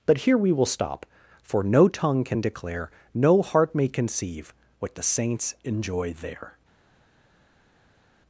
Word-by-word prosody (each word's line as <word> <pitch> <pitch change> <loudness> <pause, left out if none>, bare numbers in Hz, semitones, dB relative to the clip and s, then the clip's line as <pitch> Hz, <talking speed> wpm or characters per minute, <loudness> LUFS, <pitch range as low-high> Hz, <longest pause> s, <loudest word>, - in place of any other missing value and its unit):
But 155 -3 +4
here 260 - +4
we 200 -5 +2
will 135 -7 +2
stop, - - -3 0.4
for 105 - -2
no 130 - +7
tongue 140 -9 -1
can 115 -1 -3
declare, 85 -6 -7 0.2
No 155 +11 +5
heart 160 -2 +1
may 140 -3 +2
conceive 95 - -5 0.3
what - - -9
the - - -13
Saints 120 -1 0
enjoy 95 -8 -5
there. 85 - -14
120 Hz, 135 wpm, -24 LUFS, 95-155 Hz, 0.4 s, no